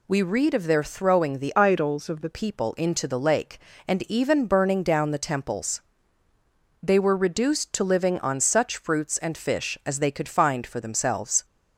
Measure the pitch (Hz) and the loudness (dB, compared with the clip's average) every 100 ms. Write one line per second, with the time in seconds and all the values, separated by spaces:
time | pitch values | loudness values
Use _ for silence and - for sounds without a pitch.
0 | - 196 175 226 302 269 165 151 151 - | 0 0 2 2 2 0 2 2 0 -2
1 | 185 185 151 135 139 - 202 175 147 147 | 4 4 2 -2 -2 4 4 4 0 -4
2 | - 156 160 - 220 - 113 - 165 165 | -6 -8 -8 -6 -8 -2 -4 -2 -2 -2
3 | 147 127 147 135 - - - - - 185 | -4 -2 2 2 0 -16 -20 -16 -4 -4
4 | - 220 262 302 220 190 190 190 175 156 | -2 -2 2 2 4 2 2 0 2 0
5 | 151 147 - 143 127 101 - - _ _ | 0 -4 -4 -4 -4 -6 -6 -8 _ _
6 | _ _ _ _ _ _ _ _ 165 196 | _ _ _ _ _ _ _ _ 2 4
7 | 196 190 185 170 262 302 - - 190 185 | 4 2 0 2 0 0 -4 -4 2 2
8 | 185 180 135 135 - 220 247 - - 156 | 2 0 -2 0 2 2 0 -6 -2 -2
9 | 151 - 165 156 - 98 - - - 139 | -2 -4 -6 -4 -2 -2 -4 -6 -6 -2
10 | 147 139 147 - 156 127 117 123 110 110 | -2 -2 -4 2 2 2 -6 -10 -6 -2
11 | 135 101 107 - _ _ _ | -2 -2 -2 -4 _ _ _